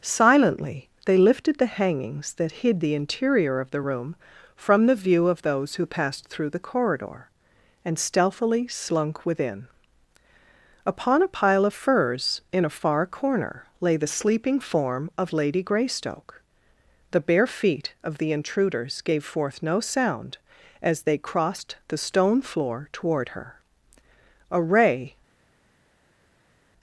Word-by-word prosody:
Silently 230 - +4 0.2
they 190 -3 +5
lifted 255 - +5
the 255 - +4
hangings 155 - -3
that 165 +4 -5
hid 235 -7 +3
the 155 -3 0
interior 150 - +1
of 130 0 -7
the 145 - -3
room 140 +2 -5 0.4
from 205 +2 +4
the 260 - +6
view 180 -5 +3
of 175 -1 0
those 145 -2 -2
who 175 -3 -2
passed 145 -5 -4
through 155 -2 -5
the 175 - -6
corridor, 250 +3 -3 0.6
and 165 -2 -3
stealthily 225 +8 +1
slunk 160 -8 -3
within. 130 - -3 1.2
Upon 265 +6 +2
a 380 - +3
pile 195 - +3
of 205 - +1
furs 125 - +1
in 185 -2 +2
a 150 - -4
far 155 +1 0
corner 270 +4 -3 0.2
lay 170 -2 +2
the 150 -1 -2
sleeping 225 - +1
form 145 - -2
of 185 -2 -3
Lady 155 +4 0
Greystoke. 220 +7 -3 0.7
The 175 - +2
bare 175 - +4
feet 200 - -1
of 160 -2 -7
the 155 0 -1
intruders 150 -3 -2
gave 155 -4 -1
forth 145 -2 -5
no 170 +6 0
sound 255 +2 -2 0.4
as 160 -2 0
they 155 -1 +2
crossed 170 +3 -4
the 155 - -3
stone 190 - +2
floor 145 - -5
toward 155 -8 -2
her. - - -14 0.9
A 175 - +1
ray 175 - +3
170 Hz, 140 wpm, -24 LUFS, 150-210 Hz, 1.2 s, the